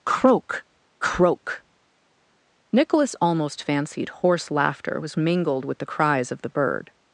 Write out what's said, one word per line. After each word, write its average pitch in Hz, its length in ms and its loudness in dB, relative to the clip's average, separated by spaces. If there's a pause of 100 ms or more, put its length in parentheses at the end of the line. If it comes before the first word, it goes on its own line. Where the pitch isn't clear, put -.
croak! - 600 2 (340)
croak! - 640 0 (1080)
Nicholas 226 500 2
almost 160 420 0
fancied 143 480 -4
hoarse 175 420 0
laughter 143 480 -2
was 151 200 -6
mingled 156 480 0
with 139 140 -6
the 139 80 -6
cries 143 480 0
of - 80 -8
the - 80 -8
bird. 87 420 -2 (240)